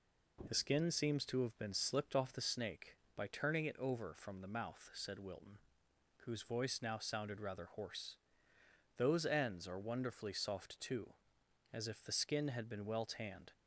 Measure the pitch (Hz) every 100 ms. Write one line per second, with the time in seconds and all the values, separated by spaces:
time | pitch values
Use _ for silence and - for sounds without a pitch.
0 | _ _ _ - - - - 143 170 -
1 | 147 147 - 131 120 - 107 95 - 135
2 | - 135 131 - - - 113 80 - -
3 | _ - 101 - 147 160 156 - 131 120
4 | 95 - - 95 95 113 95 - - -
5 | - 101 98 90 - 107 - _ _ _
6 | _ _ - 110 - 117 131 - 117 110
7 | - 110 104 98 98 90 85 - 95 -
8 | - - _ _ _ - - - _ -
9 | 123 170 156 151 127 90 90 92 107 123
10 | 127 - 107 92 - 98 - - - 123
11 | - - _ _ _ _ _ 113 110 107
12 | - - - 147 147 120 110 104 104 113
13 | 110 - 107 95 - -